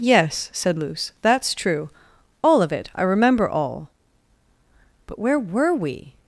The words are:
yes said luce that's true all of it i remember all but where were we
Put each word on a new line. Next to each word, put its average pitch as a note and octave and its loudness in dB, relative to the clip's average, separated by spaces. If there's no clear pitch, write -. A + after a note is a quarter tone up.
yes G#3+ 2
said F3 -2
luce D#3 -8
that's A#3+ 0
true D#3 -4
all D4+ 6
of D#3+ 0
it C3+ -6
i - -4
remember G#3 2
all D3 -4
but - -14
where B3+ 0
were C4 0
we C#3+ -6